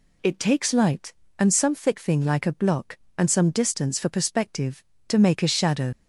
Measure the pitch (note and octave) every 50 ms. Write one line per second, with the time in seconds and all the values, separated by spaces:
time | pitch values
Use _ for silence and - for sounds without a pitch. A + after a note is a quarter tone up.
0 | _ _ _ _ - F#3+ F3+ _ - G3 C#4 C#4+ - - B3+ A#3+ A3+ F3 C#3 -
1 | - - _ _ - - _ - G3+ G3+ F#3+ - - C#4+ D4 - - C4+ - -
2 | - - D#3+ D3 C#3+ D3 D3 D3 - F#3 D#3+ _ G3 G3 E3+ C3+ - _ - _
3 | - - _ - F3+ F3 - F#3+ F3 E3+ D#3+ A3+ A#3+ - - - D3 C3+ C3 -
4 | - E3+ - F#3+ E3 - _ A3+ G#3+ _ - - C#3 C3 C3+ - _ _ _ _
5 | _ _ - G#3+ G#3 F#3 D#3+ - F3+ D#3+ - - - E3 D3+ C#3 C3 B2+ B2 _
6 | _